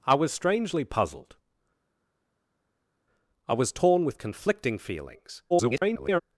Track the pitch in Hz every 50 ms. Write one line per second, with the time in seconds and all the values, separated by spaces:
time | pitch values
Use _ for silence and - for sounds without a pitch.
0 | _ 131 135 139 160 156 - - - 175 202 233 233 190 - 160 127 - - 117
1 | 101 80 - 67 - _ - _ _ _ _ _ _ _ _ _ _ _ _ _
2 | _ _ _ _ _ _ _ _ _ _ _ _ _ _ _ _ _ _ _ _
3 | _ _ _ _ _ _ _ _ _ - 117 117 127 - - - - 180 180 180
4 | 170 143 - - - 107 101 - - 196 202 - - 127 110 101 - - 92 78
5 | 71 65 60 - _ - - - _ _ 175 175 - 123 120 - 185 208 226 -
6 | - - 190 175 _ _ _